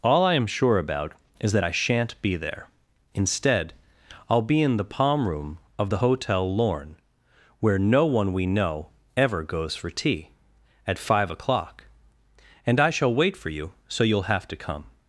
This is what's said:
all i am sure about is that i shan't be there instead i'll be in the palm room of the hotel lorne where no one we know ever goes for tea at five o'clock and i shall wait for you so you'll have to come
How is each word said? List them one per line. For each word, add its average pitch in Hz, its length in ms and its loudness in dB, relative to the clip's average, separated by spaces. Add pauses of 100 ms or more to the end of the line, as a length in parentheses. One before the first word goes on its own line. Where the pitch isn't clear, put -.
all 151 220 4
i 180 80 2
am 127 140 2
sure 113 320 2
about 76 340 -4 (260)
is 107 120 0
that 98 140 2
i 87 100 -2
shan't 120 480 -2
be 92 160 -2
there - 320 -10 (460)
instead 98 580 0 (560)
i'll 117 140 2
be 151 180 2
in 131 160 2
the 101 80 -2
palm 139 420 0
room 76 320 -6 (180)
of 101 140 -2
the 98 100 -2
hotel 101 560 0
lorne 82 440 -2 (640)
where 101 180 4
no 117 260 4
one 107 280 2
we 92 120 0
know 90 440 -2 (280)
ever 110 280 0
goes 80 320 -6
for - 140 -8
tea 87 420 -4 (520)
at 98 140 -4
five 104 320 0
o'clock 92 540 -4 (840)
and 123 140 4
i 156 100 4
shall 127 240 0
wait 170 220 0
for - 140 -10
you 76 220 -8 (140)
so - 160 -2
you'll 104 300 2
have 95 160 -2
to 85 80 -8
come 76 300 -8 (220)